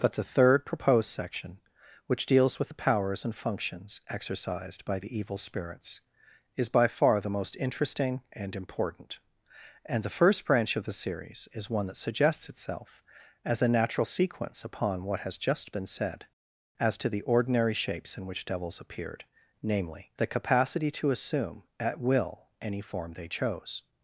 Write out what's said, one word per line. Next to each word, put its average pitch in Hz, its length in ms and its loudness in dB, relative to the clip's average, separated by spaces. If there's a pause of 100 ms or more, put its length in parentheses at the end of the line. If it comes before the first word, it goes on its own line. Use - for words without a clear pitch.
But - 120 2
the - 200 -4
third 131 320 6
proposed - 460 2
section, 90 480 -8 (480)
which - 180 0
deals 131 320 6
with - 140 -2
the - 100 -14
powers 98 460 2
and 110 100 -4
functions 101 720 -6
exercised 92 800 -4
by 98 120 0
the 98 160 -8
evil 104 220 -4
spirits, - 640 -4 (560)
is 123 140 0
by 120 180 6
far 113 320 4
the 101 160 -2
most 98 220 -4
interesting 127 640 -2 (100)
and 98 240 -8
important; - 640 -6 (640)
and 113 180 -2
the 98 160 -6
first 190 280 6
branch 117 320 4
of 104 80 -4
the 104 80 -2
series - 580 -4
is 110 180 -6
one 104 180 0
that 92 100 -6
suggests 143 500 2
itself - 560 -8 (400)
as 123 180 0
a 123 60 6
natural 117 380 4
sequence - 580 -2
upon 98 400 -2
what 98 160 -2
has - 180 -4
just - 360 -2
been 95 120 -4
said - 420 -2 (520)
as 113 160 2
to - 140 0
the 104 140 0
ordinary 120 500 2
shapes - 420 -4
in 95 100 -8
which 95 200 -6
devils 90 340 -4
appeared, - 460 -10 (360)
namely, 95 540 -2
the 113 100 2
capacity 147 640 2
to 143 200 0
assume 117 540 -2 (140)
at 113 220 -2
will 120 460 0 (160)
any 101 180 -4
form 85 320 -6
they 85 160 -10
chose. - 540 -4 (220)